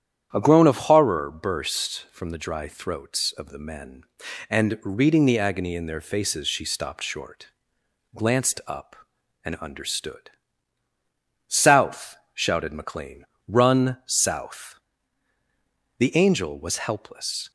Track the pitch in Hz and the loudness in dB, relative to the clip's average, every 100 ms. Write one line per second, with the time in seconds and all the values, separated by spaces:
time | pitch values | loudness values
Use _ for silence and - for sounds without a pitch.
0 | _ _ _ 104 139 160 160 123 - 156 | _ _ _ 0 6 8 8 4 6 6
1 | 135 82 71 80 101 80 67 - - - | 6 0 -4 -6 -4 -4 -4 -6 -6 -8
2 | - - 85 82 85 78 73 - - 78 | -16 -12 -10 -8 -8 -8 -8 -10 -8 -8
3 | 71 - - - 76 71 76 76 65 64 | -6 -4 -4 -4 -14 -12 -12 -12 -14 -18
4 | _ _ - - - 110 110 110 101 98 | _ _ -16 -14 -2 0 0 -2 -6 2
5 | 143 160 139 117 101 92 90 87 82 80 | 4 6 4 4 0 -2 -4 -6 -6 -8
6 | - 104 98 78 71 - 78 - 71 - | -6 -4 -4 -4 -6 -6 -8 -6 -8 -8
7 | - 76 67 - - _ _ _ _ _ | -10 -10 -14 -18 -20 _ _ _ _ _
8 | _ 120 110 131 123 - - 71 - - | _ -4 0 0 -2 -6 -8 -12 -12 -20
9 | _ _ _ _ - 85 78 69 76 - | _ _ _ _ -10 -10 -12 -12 -8 -8
10 | - - - _ _ _ _ _ _ _ | -8 -14 -20 _ _ _ _ _ _ _
11 | _ _ _ _ _ - 151 139 95 - | _ _ _ _ _ 2 6 6 4 -6
12 | - - _ - - 85 78 76 - 82 | -18 -20 _ -6 -2 -2 -4 -10 -10 -12
13 | 67 - _ _ - 110 123 131 127 127 | -12 -18 _ _ -2 4 4 4 0 -4
14 | - - - 78 - - - - _ _ | -6 -2 0 -2 -10 -16 -20 -20 _ _
15 | _ _ _ _ _ _ _ _ _ _ | _ _ _ _ _ _ _ _ _ _
16 | 120 156 196 170 80 71 80 - - 107 | 2 4 4 2 -4 -8 -6 -6 -4 -6
17 | - - - - - | -10 -12 -10 -10 -10